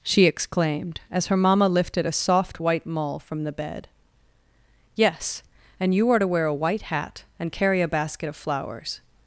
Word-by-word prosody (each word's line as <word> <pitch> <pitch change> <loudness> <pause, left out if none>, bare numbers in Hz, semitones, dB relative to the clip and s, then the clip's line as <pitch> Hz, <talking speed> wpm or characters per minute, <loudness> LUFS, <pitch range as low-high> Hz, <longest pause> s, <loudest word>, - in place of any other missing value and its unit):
she 195 - +6
exclaimed, 160 -1 0
as 180 -1 0
her 195 - +2
mamma 190 +2 +5
lifted 180 -1 +1
a 165 - -1
soft 185 +1 +1
white 165 -1 0
mull 155 -3 -4
from 155 -1 -7
the 150 - -4
bed. 150 +1 -9 1.1
"Yes, - - +1 0.4
and 185 0 +2
you 220 +5 +4
are 230 - +6
to 195 - +2
wear 170 -3 +1
a 155 - 0
white 160 +8 -1
hat 150 -2 -5 0.2
and 165 0 -5
carry 195 0 +2
a 170 - +2
basket 155 0 -3
of 150 - -8
flowers. 145 -3 -6
165 Hz, 180 wpm, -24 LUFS, 155-185 Hz, 1.1 s, she